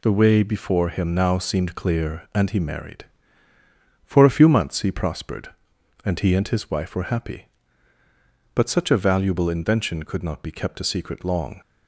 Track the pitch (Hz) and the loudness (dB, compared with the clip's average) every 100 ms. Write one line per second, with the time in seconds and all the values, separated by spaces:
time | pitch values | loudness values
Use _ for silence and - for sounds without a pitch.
0 | 113 101 110 107 104 107 - 90 87 - | 0 4 6 4 2 -4 0 0 0 -2
1 | 85 87 92 92 - 95 90 - 95 82 | -2 0 2 0 0 -2 -2 -4 -2 0
2 | 78 78 - 101 98 104 78 76 - - | -2 -6 -6 -2 0 0 -4 -6 -12 -18
3 | - _ _ _ _ _ _ _ _ _ | -20 _ _ _ _ _ _ _ _ _
4 | _ 139 139 - 160 131 73 - 95 - | _ 6 6 8 6 6 0 -4 -4 -2
5 | 87 78 - 53 - _ _ _ _ _ | -6 -6 -12 -12 -14 _ _ _ _ _
6 | 107 87 98 92 104 110 - 76 - 95 | -6 0 2 2 0 -4 -4 -6 -4 -6
7 | 87 117 - 58 _ _ _ _ _ _ | -4 -6 -6 -14 _ _ _ _ _ _
8 | _ _ _ _ _ - 117 - - 113 | _ _ _ _ _ -2 0 -2 0 0
9 | 98 95 95 87 87 85 82 113 - 82 | 2 2 0 0 -2 -2 -2 -2 -2 -8
10 | 80 92 87 78 80 - - - - 92 | -8 -8 -6 -8 -10 -8 -8 -6 -6 -6
11 | - - 90 90 67 92 _ _ | -8 -8 -4 -4 -6 -12 _ _